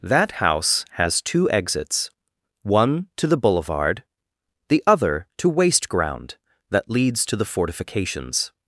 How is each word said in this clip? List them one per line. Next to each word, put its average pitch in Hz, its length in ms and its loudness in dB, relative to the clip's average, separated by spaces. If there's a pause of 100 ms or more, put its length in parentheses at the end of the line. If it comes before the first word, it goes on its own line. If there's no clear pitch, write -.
That 139 300 0
house 80 580 0
has 85 300 0
two - 300 0
exits; - 580 -2 (540)
one 123 440 2 (100)
to 160 100 -2
the 156 80 4
Boulevard, 87 680 0 (680)
the 156 180 2
other 95 400 2 (100)
to 180 120 2
waste 175 400 2
ground 71 460 -4 (360)
that 98 180 0
leads 120 360 0
to - 100 -2
the 104 100 -2
fortifications. 82 1080 -4 (140)